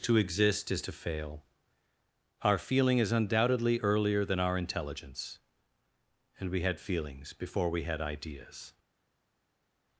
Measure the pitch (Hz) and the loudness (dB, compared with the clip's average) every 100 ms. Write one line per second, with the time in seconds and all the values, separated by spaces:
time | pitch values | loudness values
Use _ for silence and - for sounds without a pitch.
0 | - 113 95 87 104 98 - 92 - - | 4 4 4 2 2 2 -4 -4 -4 -6
1 | 87 78 76 76 _ _ _ _ _ _ | -4 -4 -6 -10 _ _ _ _ _ _
2 | _ _ _ _ 107 98 - 131 131 127 | _ _ _ _ 2 2 2 2 4 4
3 | 101 117 101 110 120 123 117 117 104 107 | 4 2 2 2 2 2 2 2 2 2
4 | 104 101 95 92 90 92 90 87 73 71 | 2 2 0 0 2 0 -2 -4 -4 -8
5 | 71 65 - - _ _ _ _ _ _ | -10 -12 -14 -16 _ _ _ _ _ _
6 | _ _ _ _ 95 90 90 87 - 85 | _ _ _ _ -4 0 0 -2 -2 -2
7 | 76 67 69 - 90 101 85 82 76 78 | -2 -10 -14 -10 -4 0 0 0 -2 -2
8 | 78 73 80 67 - - - _ _ _ | -4 -6 -8 -12 -14 -16 -18 _ _ _
9 | _ _ _ _ _ _ _ _ _ | _ _ _ _ _ _ _ _ _